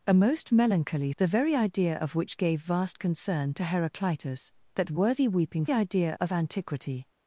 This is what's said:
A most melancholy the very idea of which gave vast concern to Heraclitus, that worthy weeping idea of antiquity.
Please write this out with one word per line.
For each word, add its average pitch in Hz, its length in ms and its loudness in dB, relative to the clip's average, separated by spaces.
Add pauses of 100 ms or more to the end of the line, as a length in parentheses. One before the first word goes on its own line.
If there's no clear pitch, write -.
A 190 80 6
most 214 360 4
melancholy 165 680 2
the 190 80 4
very 254 280 2
idea 190 440 0
of 156 180 -4
which - 220 -2
gave 165 240 0
vast 180 360 -2
concern 160 560 -2
to 196 100 -4
Heraclitus, 165 880 -4 (220)
that 175 140 -2
worthy 226 380 0
weeping 165 420 0
idea 185 500 0
of 175 120 -2
antiquity. 151 760 -4 (180)